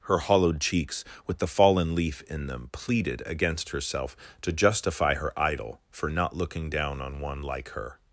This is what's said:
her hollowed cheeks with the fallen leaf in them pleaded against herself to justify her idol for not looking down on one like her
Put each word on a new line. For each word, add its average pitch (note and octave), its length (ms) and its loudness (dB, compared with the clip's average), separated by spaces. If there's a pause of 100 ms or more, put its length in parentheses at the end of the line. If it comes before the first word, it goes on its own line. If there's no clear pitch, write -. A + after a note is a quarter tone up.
her F#2 140 4
hollowed F2 400 4
cheeks - 440 -2 (240)
with F2+ 100 -4
the F2+ 100 0
fallen F#2 460 6
leaf E2 300 0
in D2+ 240 -6
them B1 240 -8
pleaded F#2 540 -2
against E2 440 -2
herself C#2 460 -4 (260)
to F2+ 100 -2
justify F2 640 2
her D2 220 -4
idol D2+ 420 -2 (120)
for - 180 -4
not E2 260 -2
looking D#2+ 360 -4
down C#2+ 320 -4
on C#2 180 -10
one C#2+ 220 -6
like C2+ 280 -8
her - 300 -12 (140)